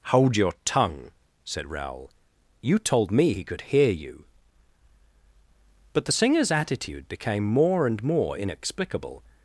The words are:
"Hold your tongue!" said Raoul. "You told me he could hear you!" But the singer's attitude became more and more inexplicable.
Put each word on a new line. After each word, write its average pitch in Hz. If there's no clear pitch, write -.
"Hold 127
your 95
tongue!" 85
said 71
Raoul. 67
"You 165
told 107
me 139
he 92
could -
hear 139
you!" 76
But -
the -
singer's 277
attitude 127
became 104
more 151
and 110
more 123
inexplicable. 90